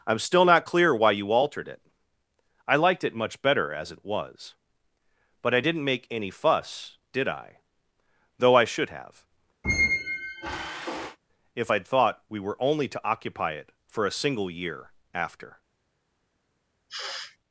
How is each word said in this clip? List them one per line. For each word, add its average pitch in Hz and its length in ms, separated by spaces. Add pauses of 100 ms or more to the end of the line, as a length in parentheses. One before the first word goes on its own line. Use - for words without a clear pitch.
I'm 110 120
still 180 260
not 170 200
clear 175 320
why 107 160
you 101 200
altered 117 360
it. 67 140 (840)
I 127 80
liked 165 280
it 127 120
much 113 260
better 107 320
as 78 180
it - 140
was. 85 500 (840)
But 120 120
I 123 80
didn't 156 240
make 131 260
any 107 200
fuss, - 680 (140)
did 127 160
I? 62 260 (840)
though 123 140
I 117 120
should - 240
have, 65 360 (2250)
if 117 160
I'd 104 160
thought 123 420
we 107 100
were 98 200
only 143 280
to - 160
occupy 101 500
it 73 180 (160)
for 110 180
a 92 60
single 110 400
year 82 420 (180)
after. - 460 (1900)